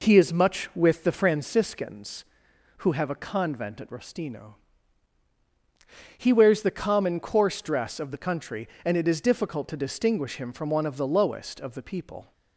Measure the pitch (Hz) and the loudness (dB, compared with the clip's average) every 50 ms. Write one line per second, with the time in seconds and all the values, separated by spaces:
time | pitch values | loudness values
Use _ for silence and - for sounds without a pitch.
0 | - 220 208 196 165 - 165 175 180 190 - - - - _ 180 165 165 156 - | 6 10 8 8 8 6 4 2 2 2 2 -4 -12 -10 _ 2 4 4 4 4
1 | - 180 - - 196 180 156 151 135 - - 233 208 - - - - - 104 104 | -2 -2 -2 2 2 2 2 0 -4 0 0 0 0 0 -6 -10 -10 -10 -10 -16
2 | 101 - - - - _ _ _ _ _ _ _ _ _ _ _ - 190 139 139 | -16 -16 -16 -18 -20 _ _ _ _ _ _ _ _ _ _ _ -2 -2 0 0
3 | 151 131 139 _ - - - 196 185 160 139 110 117 104 104 110 135 - 123 120 | -4 -4 -6 _ -10 -6 -4 -2 -2 -2 -4 -6 -8 -10 -10 -12 -14 -14 -14 -14
4 | - - - - 165 143 113 110 107 107 104 _ _ _ _ _ _ _ _ _ | -14 -14 -12 -10 -10 -10 -10 -12 -16 -20 -20 _ _ _ _ _ _ _ _ _
5 | _ _ _ _ _ _ _ _ _ _ _ _ _ _ _ _ _ _ - - | _ _ _ _ _ _ _ _ _ _ _ _ _ _ _ _ _ _ -20 -20
6 | - - - _ - 247 247 220 220 214 214 214 - 196 - - - 208 208 208 | -20 -20 -20 _ 2 4 6 8 8 8 6 4 0 -2 -2 -2 -2 0 0 2
7 | 196 180 170 170 - - - 214 208 190 - - - - 151 131 117 107 - - | 2 0 -2 -4 -6 0 2 2 2 2 -2 -6 -6 -2 -2 -2 -2 -4 -8 -10
8 | 156 139 131 - - 180 175 156 - - 123 107 110 - - - - 165 175 175 | -10 -10 -10 -8 -6 -6 -6 -6 -8 -10 -10 -10 -10 -12 -18 -6 -2 0 0 2
9 | 160 165 165 151 - 247 240 - 214 - - 151 139 - 160 139 139 123 - - | 2 2 0 2 2 0 2 2 -2 -4 -4 -8 -6 -6 -6 -6 -6 -6 -6 -2
10 | - 226 226 185 139 120 - - 131 120 123 - 160 151 156 156 156 151 127 135 | -2 0 0 0 -4 -6 -8 -10 -10 -12 -8 -8 -4 -2 -2 -2 -2 -2 -4 -4
11 | 143 131 151 196 208 151 107 104 - - - - 143 127 113 131 - - - 180 | -4 0 2 2 2 2 -2 -8 -12 -16 -14 -12 -12 -12 -12 -12 -12 -10 -10 -10
12 | - - - 92 - _ _ _ _ _ _ | -10 -10 -16 -18 -18 _ _ _ _ _ _